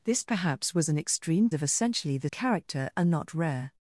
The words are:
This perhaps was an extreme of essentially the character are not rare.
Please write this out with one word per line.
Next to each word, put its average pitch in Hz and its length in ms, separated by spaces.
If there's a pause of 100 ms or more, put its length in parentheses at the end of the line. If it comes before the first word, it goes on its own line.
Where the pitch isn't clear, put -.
This 233 200
perhaps 175 500
was 160 160
an 151 80
extreme 175 560
of 147 80
essentially 147 560
the 143 100
character 160 720
are 180 80
not 170 300
rare. 143 400 (140)